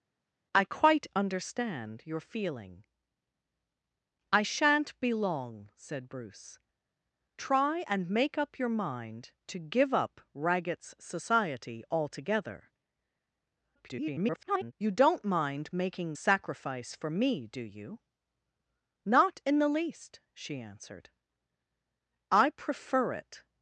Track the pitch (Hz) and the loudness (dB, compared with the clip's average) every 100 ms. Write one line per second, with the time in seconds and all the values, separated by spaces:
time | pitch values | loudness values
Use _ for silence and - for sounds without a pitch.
0 | _ _ _ _ _ 196 190 - 311 311 | _ _ _ _ _ 0 0 4 4 4
1 | - 196 196 185 - - 240 147 110 113 | 0 -2 -2 -4 -6 -6 -4 -6 -8 -12
2 | 160 160 - 226 190 127 95 90 _ _ | -8 -8 -6 -6 -4 -6 -12 -18 _ _
3 | _ _ _ _ _ _ _ _ _ _ | _ _ _ _ _ _ _ _ _ _
4 | _ _ _ 208 208 - 302 294 294 - | _ _ _ 0 0 2 4 4 0 -2
5 | 247 220 202 151 123 110 104 _ - 143 | -2 0 0 -2 -4 -12 -18 _ -10 -10
6 | 127 131 110 - - - _ _ _ _ | -8 -12 -12 -16 -20 -20 _ _ _ _
7 | _ _ _ - - 269 285 330 - 202 | _ _ _ -16 0 2 2 -2 -2 -2
8 | 175 214 294 - 294 - 247 226 175 123 | 0 2 2 0 -4 -2 -2 0 -2 -4
9 | 113 110 - _ - 185 156 233 277 226 | -8 -12 -16 _ -12 -12 -2 2 4 2
10 | 120 - _ 139 165 180 170 156 - - | 0 -6 _ -4 0 0 -2 -8 -10 -20
11 | - 175 - 226 190 131 - 113 - 165 | -10 -10 0 2 2 -4 -8 -12 -2 -2
12 | 147 - 143 214 135 90 _ _ _ _ | -2 -4 -2 -2 -2 -12 _ _ _ _
13 | _ _ _ _ _ _ _ _ - 127 | _ _ _ _ _ _ _ _ -10 -6
14 | 311 143 214 - - 381 120 - 214 185 | -4 -2 -2 -2 -2 -2 -2 -2 -2 6
15 | 285 359 202 180 143 139 156 180 185 185 | 6 6 0 2 2 -2 -4 -2 -2 -4
16 | 170 151 - 196 - 143 143 127 117 - | -6 -2 2 2 0 -8 -6 -6 -8 -8
17 | 156 165 262 196 110 131 113 101 107 214 | -4 0 0 -2 -6 -10 -10 -12 -14 -14
18 | _ _ _ _ _ _ _ _ _ _ | _ _ _ _ _ _ _ _ _ _
19 | 196 254 370 - - 294 294 302 339 - | 4 6 6 2 2 4 4 2 -2 -8
20 | - - _ - - 139 110 101 - 92 | -20 -20 _ -16 -8 -8 -8 -14 -16 -16
21 | - _ _ _ _ _ _ _ _ _ | -16 _ _ _ _ _ _ _ _ _
22 | _ _ _ 190 269 - - 269 - 262 | _ _ _ 4 4 2 -6 -6 0 0
23 | 208 104 - - _ _ | 0 -2 -8 -20 _ _